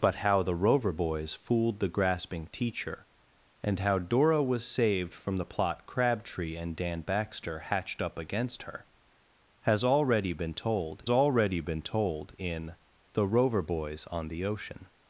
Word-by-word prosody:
But - - +5
how 100 -1 +4
the 90 -1 0
Rover 105 +4 +4
boys 80 -2 -2
fooled 115 -3 +1
the 100 - +2
grasping 90 -2 -1
teacher, 120 +3 -4 0.6
and 100 -3 0
how 100 0 +3
Dora 140 - +4
was 125 -4 0
saved 100 -8 +2
from 100 -1 -4
the 90 - -2
plot - - -2
Crabtree 115 -9 -1
and 85 0 -6
Dan 85 -1 -3
Baxter 95 -3 -3
hatched - - -3
up - - -3
against 105 +10 -3
her, - - -12 0.7
has 110 0 +3
already 125 -8 +4
been 80 0 -5
told 95 -5 -2
already 120 -8 +4
been 80 0 -5
told 95 -9 -2
in 80 -3 -5 0.4
"The 105 -2 +2
Rover 115 -1 +4
Boys 80 -2 -4
on 85 -2 -4
the 85 +3 -5
Ocean." 105 +1 -5
95 Hz, 155 wpm, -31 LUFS, 85-115 Hz, 0.7 s, But